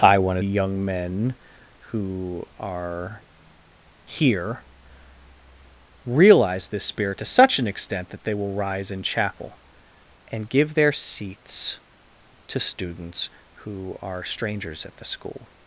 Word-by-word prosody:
I 100 - +10
want 95 -1 +1
to 90 - -1
young 95 0 -1
men 95 +6 -3 0.6
who 95 -4 -6
are 90 -1 -8 0.8
here - - 0 1.5
realize 120 - +7
this 105 -2 -1
spirit 100 -2 -1
to - - -6
such 260 - +8
an 120 - 0
extent 90 -2 -2
that - - -15
they 110 - -2
will 100 -1 -4
rise 100 -1 -3
in 95 -1 -7
chapel - - -2 0.7
and 110 -1 -7
give 150 +3 +3
their 150 -1 +5
seats 100 -8 -1 0.7
to - - -3
students 85 -1 -3 0.3
who 95 -3 -10
are 90 -2 -8
strangers 100 -8 -4
at - - -17
the - - -13
school. - - -7
100 Hz, 125 wpm, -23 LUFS, 90-105 Hz, 1.5 s, I